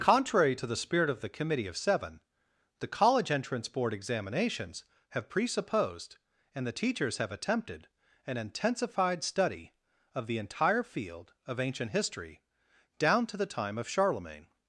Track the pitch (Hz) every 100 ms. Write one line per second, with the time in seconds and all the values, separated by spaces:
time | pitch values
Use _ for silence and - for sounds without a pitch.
0 | - 240 262 208 147 127 120 110 - 170
1 | 156 123 107 - 156 147 98 85 - 185
2 | 82 80 _ _ _ _ _ _ - -
3 | 214 262 180 143 123 123 - 135 120 104
4 | 98 117 98 131 233 - 90 - _ _
5 | _ 127 - 185 233 - - 220 120 87
6 | - - _ _ _ 135 123 - 240 240
7 | 131 - 107 107 - 226 - 80 - _
8 | _ _ - 120 110 - 220 240 233 -
9 | 185 175 - - 180 85 82 _ _ _
10 | _ 135 113 113 104 - 165 226 233 156
11 | 92 85 87 _ - 123 131 131 120 185
12 | 214 - 80 78 _ _ _ _ _ _
13 | 151 214 233 190 196 - 104 107 117 -
14 | 196 120 85 76 - _